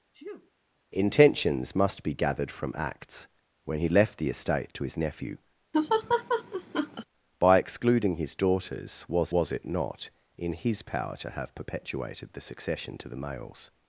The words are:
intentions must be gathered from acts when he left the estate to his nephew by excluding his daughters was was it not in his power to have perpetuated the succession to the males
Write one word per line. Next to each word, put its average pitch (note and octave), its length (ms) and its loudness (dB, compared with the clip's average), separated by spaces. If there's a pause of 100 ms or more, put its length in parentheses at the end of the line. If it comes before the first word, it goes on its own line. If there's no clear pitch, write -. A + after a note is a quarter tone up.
(960)
intentions F#2+ 760 6
must G2 300 2
be D2+ 100 -2
gathered C#2 380 0
from - 240 -6
acts - 520 -6 (380)
when D2+ 140 -2
he E2 100 2
left G2 300 6
the D2 100 0
estate - 440 -2
to - 100 -6
his C2+ 120 -6
nephew D#2+ 420 -4 (2000)
by F#2 200 8
excluding G#2+ 580 2
his D#2+ 180 -4
daughters - 760 -2
was E2 240 0
was E2+ 200 2
it - 140 -4
not D#2+ 460 -4 (260)
in E2+ 160 -4
his G#2 300 -2
power G1+ 340 -6
to - 140 -8
have C2+ 240 -8
perpetuated - 760 -8
the - 80 -10
succession - 580 -6
to - 100 -10
the A#1+ 80 -10
males B1+ 540 -8 (180)